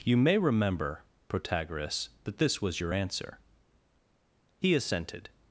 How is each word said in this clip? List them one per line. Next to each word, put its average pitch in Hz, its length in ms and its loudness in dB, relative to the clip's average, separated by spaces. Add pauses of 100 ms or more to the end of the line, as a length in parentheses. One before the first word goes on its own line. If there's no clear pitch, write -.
(You 120 140 4
may 160 220 4
remember, 98 640 0 (240)
Protagoras, 80 800 -4 (140)
that - 160 -8
this - 240 0
was 92 180 -2
your 87 160 -2
answer.) - 460 -4 (1200)
He 185 160 4
assented. 92 560 -4 (200)